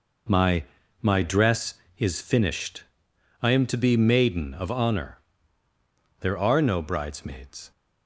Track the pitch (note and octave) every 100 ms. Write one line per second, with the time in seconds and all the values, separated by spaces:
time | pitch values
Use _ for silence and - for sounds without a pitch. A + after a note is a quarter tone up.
0 | _ _ - F#2+ F#2 E2+ - _ _ _
1 | G#2 F#2+ E2+ F#2+ A2 A#2 - - _ _
2 | G#2 D#2+ - B2 F2+ - - - - _
3 | _ _ _ _ A#2 C3 B2 B2 B2 A#2
4 | A2 B2 B2 F2 C#2 C2 F#2 B2+ A#2 G2+
5 | C2 - _ _ _ _ _ _ _ _
6 | _ _ F#2 F#2 G2+ D3 C#3+ F2+ D#2 D#2+
7 | D2+ - D2+ C#2 C#2+ - - _ _ _